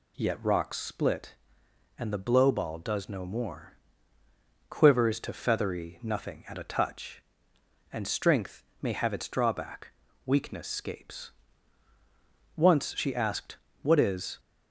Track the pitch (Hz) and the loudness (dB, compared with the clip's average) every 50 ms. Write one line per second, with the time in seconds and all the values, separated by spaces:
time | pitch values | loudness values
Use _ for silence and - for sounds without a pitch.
0 | _ _ _ - 117 95 87 - 113 107 104 90 - - - - - - - - | _ _ _ -2 -2 -2 -2 0 0 2 2 2 2 -2 -6 -10 -10 -12 -4 0
1 | 151 127 92 87 - - - _ _ _ _ _ _ _ _ _ _ _ _ - | 2 2 2 0 -4 -14 -20 _ _ _ _ _ _ _ _ _ _ _ _ -6
2 | 120 107 104 98 95 120 120 127 131 139 117 104 87 80 80 82 85 117 107 101 | -4 -4 -4 -4 0 4 4 6 6 6 4 2 -2 -4 -6 -6 -4 -2 -4 -2
3 | 98 - 98 92 92 90 98 120 120 92 78 - - - - _ _ _ _ _ | -4 -6 -6 -6 -6 -4 -4 -4 -4 -6 -8 -10 -14 -20 -20 _ _ _ _ _
4 | _ _ _ _ _ _ _ _ _ _ _ _ _ _ - - - 147 127 123 | _ _ _ _ _ _ _ _ _ _ _ _ _ _ 2 6 8 8 8 8
5 | 117 113 104 - - - - - - 127 113 104 110 98 90 87 85 85 87 - | 2 2 0 -2 -6 -10 -10 -4 0 0 2 2 2 -2 -2 -4 -6 -8 -12 -10
6 | - 110 107 101 - 98 80 78 - - - 80 - - - - 107 - - - | -4 -4 -4 -4 -4 -8 -12 -10 -14 -12 -10 -10 -10 -4 -2 -2 -2 -2 -4 -12
7 | - - - - _ _ _ _ _ _ _ _ _ _ _ _ _ _ - 117 | -14 -14 -14 -18 _ _ _ _ _ _ _ _ _ _ _ _ _ _ -8 -6
8 | 101 - - - - 170 156 120 98 - - - _ _ _ _ - 123 107 - | -4 -4 -6 0 2 2 2 2 0 -6 -14 -20 _ _ _ _ -6 -4 -2 -2
9 | - 113 104 92 - - - 131 123 117 107 - 78 - - - - - _ _ | -2 -2 -2 -4 -8 -6 -2 0 0 0 0 -2 -8 -10 -12 -16 -16 -20 _ _
10 | _ _ _ _ _ 127 135 143 143 - - 85 - - - - - 98 87 - | _ _ _ _ _ 0 0 2 0 -2 -10 -10 -8 -8 -10 -8 -6 -8 -10 -8
11 | - - - - - - _ _ _ _ _ _ _ _ _ _ _ _ _ _ | -12 -16 -14 -14 -14 -16 _ _ _ _ _ _ _ _ _ _ _ _ _ _
12 | _ _ _ _ _ _ _ _ _ _ _ - 156 185 165 139 - - - - | _ _ _ _ _ _ _ _ _ _ _ 4 6 6 6 6 2 -4 -6 -4
13 | - 143 131 127 113 107 101 - - - - _ _ _ _ _ - 139 165 156 | -4 -2 0 0 -2 -2 -2 -4 -10 -12 -20 _ _ _ _ _ 2 4 4 6
14 | 123 101 95 90 - - - - _ _ _ _ _ _ | 4 2 0 -2 -6 -10 -12 -14 _ _ _ _ _ _